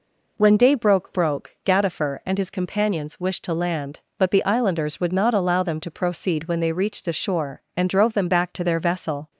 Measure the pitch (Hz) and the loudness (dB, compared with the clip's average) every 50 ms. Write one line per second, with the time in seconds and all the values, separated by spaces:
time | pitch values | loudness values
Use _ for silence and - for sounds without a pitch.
0 | _ _ _ _ _ _ _ - 208 208 208 202 240 262 285 233 - 214 196 185 | _ _ _ _ _ _ _ 2 4 6 6 6 6 4 4 4 4 2 2 2
1 | - - _ 185 170 156 147 - _ - _ _ _ - 185 196 208 185 - - | 0 -4 _ 0 0 0 0 -4 _ -12 _ _ _ 0 2 2 2 -2 -2 -2
2 | 156 143 139 - _ - 190 196 190 - - 190 180 - - 208 208 214 196 156 | -2 -2 -2 -6 _ -4 -2 -2 -2 -4 -4 -6 -6 -4 -2 -2 -2 0 -2 -4
3 | 147 151 - _ 180 185 185 - - - 165 165 175 175 170 151 143 143 147 - | -6 -8 -8 _ -4 -4 -4 -4 -4 -4 -2 -2 -2 -2 -2 -4 -6 -8 -12 -16
4 | _ _ _ _ 185 185 - 185 - 190 214 247 247 202 170 165 151 151 - - | _ _ _ _ 0 2 2 0 2 2 0 2 0 0 0 0 -2 -4 -2 -2
5 | 180 170 180 190 202 240 233 202 180 180 175 185 180 175 156 156 - 165 _ - | -2 -2 0 0 0 2 2 0 0 2 0 0 0 -2 -4 -4 -6 -10 _ -4
6 | 185 175 175 - - 190 165 156 165 160 170 170 165 165 160 175 196 214 - - | -4 -4 -4 -2 -2 -2 -2 -2 -2 -2 -2 0 0 -2 0 0 -2 -2 -4 -4
7 | - 175 160 - - - 185 170 151 139 135 - _ _ _ - 185 180 - 190 | -4 -4 -4 -2 -2 -2 -2 -2 -2 -4 -8 -14 _ _ _ -2 -2 0 2 2
8 | 214 233 - 214 185 170 180 175 180 - _ - 170 175 165 165 165 170 180 180 | 2 2 2 -2 0 0 0 0 0 -2 _ -2 -2 0 0 0 0 -2 -2 -2
9 | - - 147 143 151 _ _ | -4 -6 -6 -6 -8 _ _